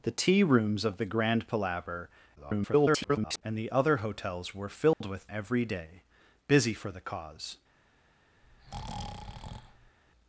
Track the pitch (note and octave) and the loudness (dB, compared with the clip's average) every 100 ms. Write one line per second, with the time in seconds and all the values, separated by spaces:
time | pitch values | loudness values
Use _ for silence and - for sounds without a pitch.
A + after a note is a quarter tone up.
0 | - - - G3 F#3+ B2 G#2+ G#2 G#2+ F#2 | -4 0 4 6 8 6 6 0 -2 -2
1 | F#2 A2+ A2 A2+ - A2 F#2+ F2 E2+ F2 | -2 0 2 0 0 -2 -2 -4 -6 -10
2 | E2+ - - - - G#2+ G2+ D3 D3 D3 | -12 -18 -20 -20 -4 -2 2 4 6 2
3 | - C#3+ G#2+ - A2 A2 A2+ B2+ C#3 C#3 | 2 -2 -2 -6 -6 -4 0 2 2 2
4 | G#2+ G2+ G2+ F2+ F2+ G2 G2+ - D3+ D#3+ | 0 -4 -6 -6 -8 -8 -10 0 2 2
5 | G2 F#2+ - G#2+ G2 B2 A2+ F#2+ D#2+ F2+ | -4 -10 -8 -10 -2 -2 0 -6 -8 -20
6 | _ _ _ _ - C#3+ A#2 G#2 G#2 F#2 | _ _ _ _ 4 4 4 -4 -8 -10
7 | - F#2+ D#2+ D2+ - - _ _ _ _ | -10 -10 -10 -14 -16 -16 _ _ _ _
8 | _ _ _ _ _ - - G1+ G1+ G1+ | _ _ _ _ _ -20 -16 -12 -10 -10
9 | G1+ G1+ G1+ G1+ G1+ - - - - _ | -10 -12 -14 -14 -14 -16 -18 -20 -20 _
10 | _ _ | _ _